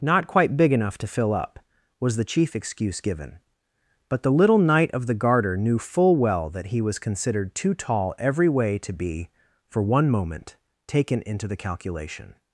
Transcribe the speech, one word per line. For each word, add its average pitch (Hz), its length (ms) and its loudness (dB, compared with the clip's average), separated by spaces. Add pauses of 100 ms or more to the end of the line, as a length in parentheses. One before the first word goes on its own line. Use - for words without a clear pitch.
"Not 165 260 2
quite 165 300 2
big 151 160 6
enough 107 240 0
to 107 100 -6
fill 107 260 0
up," - 260 -4 (400)
was 123 160 0
the 113 100 0
chief 165 300 0
excuse 107 460 -6
given; 78 400 -6 (680)
but 127 140 -4
the 135 100 2
little 208 260 6
Knight 160 340 4
of 123 140 -4
the 120 80 -2
Garter 107 440 2
knew 113 200 0
full 180 380 2
well 98 340 0
that 92 180 -8
he 117 120 -2
was 107 180 -2
considered 104 560 -4
too 190 200 -2
tall 101 440 -4
every 143 300 0
way 117 300 0
to - 140 -8
be 85 380 -6 (380)
for 110 140 -2
one 135 280 2
moment 85 460 -4 (300)
taken 143 360 -2
into 107 240 -8
the 98 100 -6
calculation. 82 760 -10 (200)